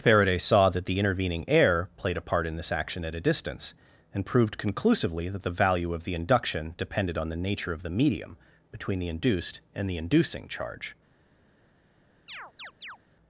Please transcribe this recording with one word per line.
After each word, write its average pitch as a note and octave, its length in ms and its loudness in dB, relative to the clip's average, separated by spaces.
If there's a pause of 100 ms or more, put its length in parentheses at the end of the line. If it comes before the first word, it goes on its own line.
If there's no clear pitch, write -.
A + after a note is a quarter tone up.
Faraday G2 380 6
saw F#2+ 300 6
that F2+ 160 0
the F#2 140 0
intervening F#2 480 0
air F#2+ 480 4
played F2 220 -2
a E2 40 -6
part E2+ 260 -2
in D#2+ 100 -6
this D#2+ 140 -4
action E2 340 -4
at D#2+ 100 -6
a E2+ 60 -6
distance, - 540 -2 (380)
and G2 120 -2
proved A#2+ 320 2
conclusively F#2 720 0
that G2 140 -8
the F2 140 -4
value F2+ 360 2
of E2 100 -6
the F#2 120 -4
induction E2 600 -2
depended F2+ 400 -2
on D#2+ 120 -4
the E2 60 -4
nature F2+ 360 -4
of E2 120 -6
the E2+ 60 -6
medium G2 480 0 (340)
between G2 280 -4
the F2 80 -4
induced E2+ 540 -2 (120)
and G2 160 -4
the F2+ 80 -4
inducing F2+ 500 0
charge. - 480 -10 (2250)